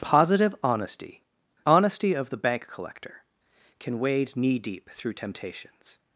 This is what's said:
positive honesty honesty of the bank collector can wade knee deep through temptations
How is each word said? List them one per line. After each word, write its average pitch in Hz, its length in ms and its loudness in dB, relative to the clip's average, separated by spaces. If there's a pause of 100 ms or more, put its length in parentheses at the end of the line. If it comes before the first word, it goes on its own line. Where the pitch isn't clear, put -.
positive 190 600 4
honesty 107 580 -4 (440)
honesty 190 480 4
of 135 160 -4
the 131 60 -4
bank 120 320 -2
collector - 560 -14 (560)
can 120 180 -4
wade 135 380 0
knee 127 240 2
deep 98 320 -10
through 110 220 -6
temptations - 840 -12 (180)